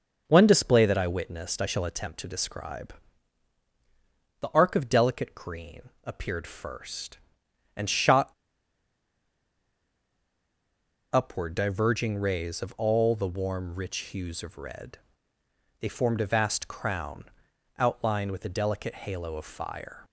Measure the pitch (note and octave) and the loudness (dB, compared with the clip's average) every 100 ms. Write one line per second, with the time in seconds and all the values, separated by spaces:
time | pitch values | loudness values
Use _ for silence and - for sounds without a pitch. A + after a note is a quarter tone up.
0 | _ _ _ D#3+ G#3 G3 - A#2+ G#2+ G2 | _ _ _ 10 10 6 8 6 6 4
1 | F2+ F2+ - E2 E2+ - F#2+ G#2 E2+ - | 2 -2 -6 -8 -8 -6 -4 -2 -4 -6
2 | F#2 D#2 - - - - E2 B1+ A#1+ - | -8 -8 -10 -6 -6 -8 -10 -10 -12 -18
3 | _ _ _ _ _ _ _ _ _ _ | _ _ _ _ _ _ _ _ _ _
4 | _ _ _ _ - D#3 F3+ F#3+ B2 A#2+ | _ _ _ _ 2 4 6 2 2 4
5 | B2 - B2+ - - E2 E2 D#2 - _ | 4 0 -8 -8 -12 -10 -12 -18 -20 _
6 | - - - F2 E2 - D2 B1+ - - | -14 -8 -6 -6 -6 -12 -10 -10 -12 -12
7 | - - _ _ _ _ _ - G#2 - | -14 -18 _ _ _ _ _ -6 -2 2
8 | - C3+ - _ _ _ _ _ _ _ | 6 6 4 _ _ _ _ _ _ _
9 | _ _ _ _ _ _ _ _ _ _ | _ _ _ _ _ _ _ _ _ _
10 | _ _ _ _ _ _ _ _ _ _ | _ _ _ _ _ _ _ _ _ _
11 | _ B2+ - - E2+ F2 G2+ F#2+ A2 A#2 | _ 0 0 -6 -4 -2 -2 2 0 2
12 | A2+ G2+ G2 F2+ E2+ E2 G2 - A2 A2+ | -2 0 0 0 -4 -6 -8 -4 0 2
13 | A2+ A2+ F#2+ F#2 F#2+ F#2 F2+ F2 F#2 - | 2 2 -2 -2 -4 -4 -6 -6 -6 -8
14 | - G2+ F2 E2 E2 - C#2 - B1+ - | -8 -8 -6 -8 -12 -12 -12 -12 -14 -18
15 | _ _ _ _ _ _ _ _ A2+ - | _ _ _ _ _ _ _ _ -8 0
16 | A#2+ A2+ G2+ A2+ G#2+ - - - A2+ F#2 | 0 2 2 2 2 -2 -8 -6 -4 -4
17 | D2 - - - _ _ _ - B2 - | -6 -10 -18 -20 _ _ _ 0 0 0
18 | A2+ G#2 G2+ F#2+ G2 F#2 G#2 G2+ - - | -2 0 -2 -6 -6 -2 -2 -2 -6 -10
19 | - F2+ E2 D#2 - - E2 E2 - - | -8 -6 -6 -8 -10 -10 -8 -8 -12 -16
20 | - | -20